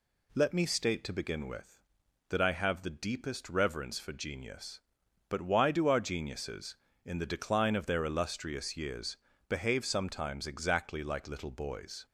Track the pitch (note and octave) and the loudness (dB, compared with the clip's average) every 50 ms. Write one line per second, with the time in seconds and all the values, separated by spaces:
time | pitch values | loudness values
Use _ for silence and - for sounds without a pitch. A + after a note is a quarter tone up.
0 | _ _ _ _ _ _ - B2+ D3 - - F3+ F3 - - - - A#2 A2+ - | _ _ _ _ _ _ 2 2 2 4 4 0 2 2 0 2 2 2 2 2
1 | - - F#2+ - E2+ - D#2+ D#2 C#2+ B1+ A#1+ - - - - _ _ _ _ _ | -2 -4 -4 -4 -2 -2 -2 -4 -4 -6 -8 -10 -10 -14 -20 _ _ _ _ _
2 | _ _ _ _ _ _ - F2+ F#2 F#2 F2+ F2+ G2 G2 F#2 F2 F#2 F2+ D2+ D2 | _ _ _ _ _ _ 2 4 4 4 4 2 2 2 2 0 -4 -8 -6 -4
3 | - G2+ B2 B2+ - C#3 B2 - - - F2 F#2 G2 F#2+ D#2+ D#2 C2+ B1 A#1 - | -2 -2 -2 -2 -4 -6 -8 -8 -8 -2 2 4 4 4 2 -2 -6 -4 -6 -8
4 | - - D2 C2+ - D2+ C#2 C2 B1+ G#1+ G1+ - - - - - _ _ _ _ | -8 -8 -8 -6 -6 -8 -6 -8 -10 -12 -12 -12 -12 -14 -14 -16 _ _ _ _
5 | _ _ _ _ _ _ G2+ G2 F2+ F2+ G2 A#2 B2+ D3+ D3 E3 D#3+ D3 C3+ B2 | _ _ _ _ _ _ -2 -2 2 4 6 6 6 6 4 4 6 6 6 4
6 | G2+ - F2+ E2+ D#2 C#2+ B1+ - - - A1 G1+ G1+ - - _ _ _ _ _ | 4 0 -2 -2 -2 -4 -4 -6 -8 -8 -8 -8 -10 -12 -14 _ _ _ _ _
7 | _ - F2+ E2+ E2+ C#2+ F2 - - - G#2+ G#2+ A2 A2 G#2+ G2+ E2 - F2 E2+ | _ -4 -2 -2 0 -2 -2 -4 0 2 2 4 4 4 2 2 2 2 2 2
8 | D#2+ D#2 D2+ E2 F2 E2 - - - D#2+ C#2+ C2+ - - - D#2+ D2+ C#2 B1+ A#1 | 2 2 2 2 0 0 -2 -6 -4 -6 -4 -4 -6 -6 -6 -4 -4 -4 -4 -6
9 | A1+ - - _ _ _ _ _ _ _ G2 F2 F#2 A2+ B2 C3 - - - G2+ | -6 -8 -10 _ _ _ _ _ _ _ -4 0 2 2 2 2 0 0 0 0
10 | F#2+ F2+ - - D#2+ D2 C#2+ C#2 C#2+ D2+ C#2 C#2+ D#2+ F2 F2 E2+ - - - D#2 | 0 -2 -4 -4 -4 -4 -4 -4 -6 -8 -8 -2 2 2 2 2 0 -2 -6 -6
11 | D2 D2 D2 C#2+ - - C#2+ - - D2 C2 - D2 C#2+ B1 G1+ - - - - | -2 -2 -4 -4 -4 -6 -8 -6 -6 -8 -6 -4 -6 -4 -4 -6 -8 -12 -14 -14
12 | - _ | -12 _